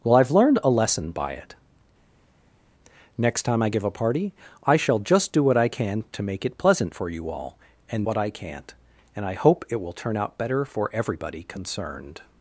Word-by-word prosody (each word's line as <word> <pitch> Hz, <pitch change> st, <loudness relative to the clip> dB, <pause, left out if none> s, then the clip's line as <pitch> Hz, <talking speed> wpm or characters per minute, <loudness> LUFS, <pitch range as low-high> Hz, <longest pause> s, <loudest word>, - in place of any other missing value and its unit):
Well 115 Hz, +1 st, +6 dB
I've 130 Hz, +1 st, +6 dB
learned 235 Hz, -, +7 dB
a 135 Hz, -, +5 dB
lesson 110 Hz, -9 st, +2 dB
by 70 Hz, -4 st, -5 dB
it. 65 Hz, -, -15 dB, 1.6 s
Next 120 Hz, 0 st, +1 dB
time 115 Hz, -1 st, +1 dB
I 110 Hz, -, +2 dB
give 110 Hz, 0 st, -2 dB
a 105 Hz, -, -1 dB
party 150 Hz, -, -2 dB, 0.3 s
I 140 Hz, +2 st, +6 dB
shall 115 Hz, -, +2 dB
just 190 Hz, -, +3 dB
do 150 Hz, -, +3 dB
what 130 Hz, -3 st, +5 dB
I 115 Hz, 0 st, +5 dB
can 110 Hz, -3 st, -4 dB
to -, -, -7 dB
make 100 Hz, -1 st, -5 dB
it 130 Hz, -, -4 dB
pleasant 190 Hz, 0 st, +3 dB
for -, -, -6 dB
you 80 Hz, -1 st, -8 dB
all, 65 Hz, -5 st, -9 dB, 0.3 s
and 110 Hz, -2 st, -3 dB
what 110 Hz, -1 st, -1 dB
I 105 Hz, 0 st, 0 dB
can't, -, -, -13 dB, 0.4 s
and 105 Hz, -, -7 dB
I 95 Hz, -1 st, -4 dB
hope 155 Hz, -, +4 dB
it 115 Hz, -1 st, -2 dB
will 85 Hz, -1 st, -9 dB
turn 110 Hz, -3 st, -4 dB
out 105 Hz, -, -5 dB
better 130 Hz, +4 st, -1 dB
for 105 Hz, -6 st, -4 dB
everybody 80 Hz, -, -5 dB
concerned." 70 Hz, -7 st, -9 dB
115 Hz, 205 wpm, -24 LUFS, 100-130 Hz, 1.6 s, learned